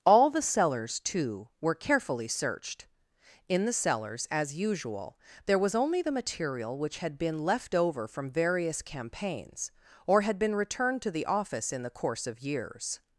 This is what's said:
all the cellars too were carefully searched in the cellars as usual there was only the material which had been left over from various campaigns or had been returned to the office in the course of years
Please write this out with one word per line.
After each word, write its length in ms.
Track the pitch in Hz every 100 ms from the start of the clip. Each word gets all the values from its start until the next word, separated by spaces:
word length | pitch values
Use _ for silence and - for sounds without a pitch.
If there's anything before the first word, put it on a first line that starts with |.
all 280 | 175 214 294
the 100 | 233
cellars 580 | - 226 170 123 113 -
too 500 | - 190 131 101 110 _
were 140 | 160
carefully 520 | 160 - 277 - 123 113
searched 600 | - 135 92 - - - _ _ _ - - _
in 180 | 185
the 80 | 214
cellars 540 | 233 175 117 107 117 -
as 240 | 156 151
usual 640 | 147 214 180 120 101 90 _ - -
there 140 | - 196
was 160 | 196
only 260 | 220 285 359
the 120 | 330
material 640 | 269 - - 151 127 113 139
which 220 | 151 -
had 180 | 170 139
been 220 | 165 156
left 360 | 156 240 -
over 320 | 180 175 143 107
from 220 | - 139
various 520 | 135 170 180 165 151
campaigns 920 | - 139 117 - 202 135 73 - - _ - - -
or 140 | 202
had 180 | 208 190
been 160 | 214
returned 460 | 208 202 - 254 262
to 100 | 220
the 140 | 160
office 480 | - 196 202 120 -
in 80 | 131
the 80 | 123
course 380 | - 143 113 127
of 120 | 113
years 600 | 139 143 104 - - - _